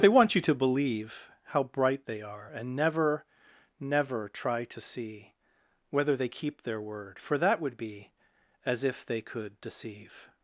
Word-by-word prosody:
They 200 - +12
want 230 -2 +9
you 185 - +5
to 155 -2 +4
believe 130 -4 0 0.2
How 145 - +2
bright 135 +1 +1
they 105 -1 -6
are, 105 0 -12
and 125 +3 -7
never 155 0 +2 0.6
never 135 -7 0
try 120 +3 -2
to 115 - -10
see 110 -2 -7 0.6
Whether 145 0 +3
they 130 -2 -1
keep 150 +4 -6
their 110 -3 -4
word. 105 -2 -10
For 145 - 0
that 175 +1 +5
would 140 -6 -3
be 105 -3 -10 0.5
As 125 0 +1
if 130 - -1
they 115 - -2
could 105 -2 -9
deceive. 105 -1 -8
125 Hz, 165 wpm, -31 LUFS, 110-145 Hz, 0.6 s, They